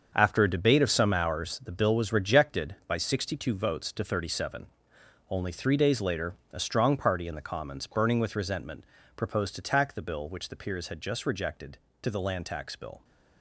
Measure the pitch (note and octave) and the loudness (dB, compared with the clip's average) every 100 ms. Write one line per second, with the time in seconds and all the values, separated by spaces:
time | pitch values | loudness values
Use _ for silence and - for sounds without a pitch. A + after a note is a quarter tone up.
0 | _ - G#2 - G#2 F2+ G#2+ D3 C3+ - | _ 4 4 6 4 4 6 6 6 4
1 | G#2 F#2 E2 D#2+ E2 - - F2+ G#2+ A2+ | 4 4 2 0 -4 -8 -12 0 2 4
2 | G#2+ A2 F#2+ C3+ C#3+ F#2 D2 - - E2+ | 2 0 6 6 6 0 -4 -10 -4 -4
3 | - C3+ - D3+ - G2 G#2 D#2+ - - | 0 -2 -2 -4 -2 0 -2 -2 -6 -6
4 | G#2+ F#2+ E2+ - D2+ A#1 - _ _ _ | -2 -2 -2 -4 -6 -6 -16 _ _ _
5 | - _ _ F#2+ F2+ - C3 C#3+ D3 A#2+ | -20 _ _ -2 -2 -2 0 4 4 4
6 | F#2+ E2 E2+ - _ D#2 - A2+ B2 C#3+ | 0 -2 -4 -8 _ -8 -2 2 2 2
7 | A#2 F2+ E2+ D2+ - E2+ D2 C#2 - G#2+ | 0 0 -4 -8 -8 -8 -6 -10 -4 0
8 | A2+ A#2+ A2 G#2+ F2+ F#2 D2+ D2 - _ | 2 2 0 -2 -4 -4 -6 -14 -16 _
9 | _ - A2+ G#2+ G2+ - - C#3 C#3 - | _ -8 -4 -2 -2 -6 -2 0 0 -4
10 | E2 D#2 D2+ F2+ - - - F#2 - E2 | -6 -6 -6 -10 -10 -10 -6 -6 -6 -8
11 | F#2+ A#2 - G2 F2 - C#2 C#2 _ _ | -6 -4 -4 -4 -6 -6 -16 -16 _ _
12 | B2+ G2+ F#2+ F#2 F2 D2+ C2+ - - - | -4 -2 -2 -4 -6 -8 -8 -14 -14 -16
13 | _ _ _ _ | _ _ _ _